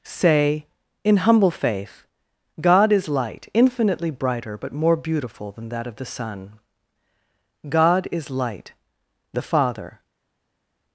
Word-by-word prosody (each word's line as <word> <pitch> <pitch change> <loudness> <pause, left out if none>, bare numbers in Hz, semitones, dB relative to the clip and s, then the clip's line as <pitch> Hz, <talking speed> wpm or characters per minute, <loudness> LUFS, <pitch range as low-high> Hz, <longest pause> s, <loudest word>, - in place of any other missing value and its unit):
Say, 150 -3 +2 0.4
in 210 0 +5
humble 210 -2 +5
faith, 100 - -5 0.6
God 185 +5 +6
is 200 -4 +3
light, 130 -6 -4
infinitely 225 -9 +2
brighter 120 -5 -4
but - - -9
more 165 +3 +2
beautiful 140 -11 -5
than 115 +2 -12
that 115 0 -6
of 120 - -9
the 130 - -9
sun. 105 -4 -9 1.1
God 165 +4 +3
is 165 -4 -6
light: 125 -7 -5 0.6
the - - -3
Father. - - -2
150 Hz, 120 wpm, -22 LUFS, 115-175 Hz, 1.1 s, God